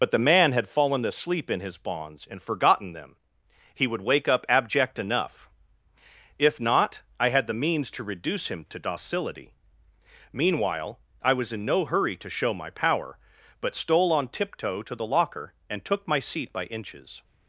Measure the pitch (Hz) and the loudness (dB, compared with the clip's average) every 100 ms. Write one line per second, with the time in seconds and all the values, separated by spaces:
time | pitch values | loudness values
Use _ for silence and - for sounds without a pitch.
0 | 123 120 123 180 160 123 107 - 143 139 | 2 4 6 6 6 2 0 0 2 2
1 | 113 - - 175 131 95 95 90 104 82 | 0 -4 -4 -4 -2 -4 -4 -8 -8 -8
2 | 78 76 - 98 - 98 143 - 95 82 | -10 -14 -14 -14 -6 2 4 4 0 -12
3 | 69 _ _ _ _ _ _ - 127 113 | -16 _ _ _ _ _ _ -4 -2 0
4 | 101 143 143 127 - 127 117 139 131 - | 2 2 4 0 4 2 4 0 0 -2
5 | 101 117 76 - - _ _ _ _ _ | -2 -2 -2 -10 -20 _ _ _ _ _
6 | - - - - 147 147 117 135 202 - | -20 -20 -20 2 2 4 4 4 4 -2
7 | _ - 123 131 113 110 156 160 131 - | _ 0 2 2 0 -2 0 -2 -4 -8
8 | 104 92 151 202 - 90 78 - 98 85 | -8 -6 -4 -4 -4 -8 -8 -8 -6 -6
9 | - 175 123 73 65 _ _ _ _ _ | -4 -4 -4 -8 -18 _ _ _ _ _
10 | _ - - 113 175 156 101 80 80 117 | _ -20 -14 0 0 2 0 0 -6 -10
11 | _ _ 127 127 113 110 110 185 139 180 | _ _ 2 2 0 -4 0 0 2 0
12 | 156 90 - - 123 95 80 - 165 127 | 0 -4 -8 -2 -2 -2 -8 -2 0 0
13 | 69 - _ _ - _ 104 - - 165 | -2 -14 _ _ -20 _ -6 -4 2 4
14 | 180 156 127 - 196 - 107 95 110 117 | 4 2 0 -4 -6 -4 -4 -4 -6 -6
15 | 110 147 165 - 73 _ _ 104 - - | 0 2 2 -4 -14 _ _ -10 -4 -4
16 | - 147 - 170 123 95 90 113 104 71 | 0 -2 -2 -6 -6 -6 -6 -8 -10 -16
17 | 65 - _ _ | -18 -20 _ _